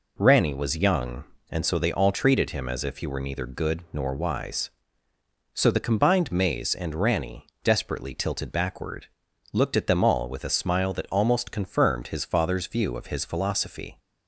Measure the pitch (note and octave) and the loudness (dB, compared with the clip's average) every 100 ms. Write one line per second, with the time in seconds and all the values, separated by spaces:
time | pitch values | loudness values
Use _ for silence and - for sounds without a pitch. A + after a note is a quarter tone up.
0 | _ - G2+ C#3 E2 C#2 C#2+ D#2 G2 E2 | _ 4 6 6 4 0 -2 2 2 2
1 | B1 B1 - - _ - - E2+ E2 - | 0 -6 -12 -20 _ -4 0 0 0 2
2 | G2 G2+ C3+ B2 D2 D2+ B1+ B1+ C#2+ - | 2 4 2 4 0 -2 -4 -4 -6 -6
3 | D2+ C2+ C#2 C2+ B1 B1+ D#2+ E2 E2+ D2+ | -6 -4 -4 -6 -6 -2 -2 -2 -4 -4
4 | C2+ C2+ E2+ D2 G#1 - - _ _ _ | -4 -2 -2 -4 -6 -6 -8 _ _ _
5 | _ _ _ _ _ - B2+ G#2+ - G#2+ | _ _ _ _ _ 2 2 2 0 2
6 | D3+ F#3+ E3+ F2 F#2 A#1+ A1+ - E2+ D2+ | 4 4 2 2 0 0 -4 -4 -4 0
7 | A2 G2 A#2 - _ _ - A2 - - | 0 0 -4 -12 _ _ 2 2 0 -6
8 | C#2 - D#2+ C#2+ C2+ E2 F#2 - - - | -6 -4 -4 -4 -4 -2 -4 -4 -10 -10
9 | - _ _ _ _ G#2 C#3 G#2+ - F2+ | -14 _ _ _ _ 0 2 2 2 4
10 | A2 C2+ B1 B1+ D#2 - F#2 F2+ F#2+ - | 4 2 -2 -6 -4 -2 0 0 0 -4
11 | - G2 A2 A#2+ - - G2 - A#2+ B1 | -2 2 2 2 -2 -6 -4 2 2 2
12 | - D2+ - E2+ D#2+ F#2 - A#2+ F#2 A#1+ | -4 -6 0 0 2 0 -2 -2 -2 -4
13 | - D2 - E2 F#2+ G2 - - - - | -6 -6 -4 -2 -2 -2 -4 -8 -12 -16
14 | _ _ | _ _